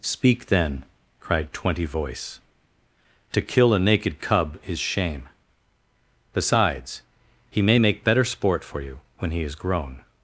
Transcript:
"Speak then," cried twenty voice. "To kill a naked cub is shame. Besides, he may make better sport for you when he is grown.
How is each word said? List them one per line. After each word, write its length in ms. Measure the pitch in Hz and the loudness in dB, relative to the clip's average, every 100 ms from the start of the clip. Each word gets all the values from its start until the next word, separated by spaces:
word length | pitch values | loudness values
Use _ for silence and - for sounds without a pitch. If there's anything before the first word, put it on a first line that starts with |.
"Speak 460 | - - 127 120 - | -8 2 2 2 2
then," 380 | 95 80 67 - _ _ _ | 2 2 -4 -10 _ _ _
cried 340 | - 82 76 | -2 -2 -2
twenty 320 | - 95 87 | -4 -2 -2
voice. 540 | 80 78 71 62 - - _ _ _ _ _ _ _ _ _ | -4 -4 -6 -8 -14 -16 _ _ _ _ _ _ _ _ _
"To 100 | - | -4
kill 320 | - - 123 | 0 4 4
a 60 | 101 | 4
naked 400 | 95 107 98 76 | 4 4 2 -6
cub 380 | - 101 76 73 | 0 2 2 -6
is 140 | - 82 | -8 -6
shame. 500 | - - 87 71 65 _ _ _ _ _ _ _ _ _ _ | -4 -2 -4 -6 -12 _ _ _ _ _ _ _ _ _ _
Besides, 720 | 104 - 117 95 65 65 - _ _ _ _ _ | -4 2 2 2 -2 -12 -16 _ _ _ _ _
he 120 | 107 | 0
may 180 | 101 120 | 2 4
make 260 | 107 101 | 4 2
better 200 | - 117 | 2 2
sport 400 | 120 - 101 82 | 0 -2 0 0
for 160 | - 73 | -4 -10
you 200 | 69 67 _ _ | -8 -12 _ _
when 140 | 90 | -4
he 100 | 82 | -4
is 140 | 76 73 | -4 -6
grown. 460 | 92 90 69 67 _ _ | -4 -2 -4 -12 _ _